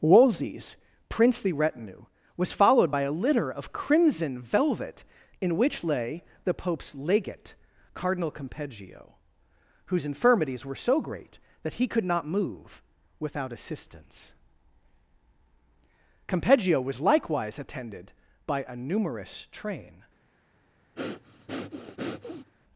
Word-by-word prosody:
Wolsey's 220 - +6 0.3
princely 230 -4 +4
retinue 140 -10 -2 0.3
was 180 0 +1
followed 200 - +7
by 140 0 0
a 140 - -1
litter 220 - +2
of - - -9
crimson 295 - +3
velvet, 195 - 0 0.4
in 175 -3 0
which 245 -5 +1
lay 150 +1 -2 0.2
the 180 - +1
pope's 170 -5 -4
legate, 185 +9 -1 0.4
Cardinal 180 -3 -1
Campeggio, 135 -9 -11 0.7
whose 180 -5 -1
infirmities 145 - +3
were 135 0 -7
so 265 - +2
great - - -10 0.2
that - - -5
he 250 0 +1
could 225 -4 0
not 175 -3 0
move 155 - -4 0.4
without 145 -4 -5
assistance. 115 - -10 2.0
Campeggio 185 - +5
was 135 +1 -5
likewise 155 - +2
attended 130 -6 -10 0.3
by 140 -2 -1
a 125 -1 -12
numerous 170 - -4
train. - - -9
160 Hz, 105 wpm, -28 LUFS, 135-205 Hz, 2.0 s, followed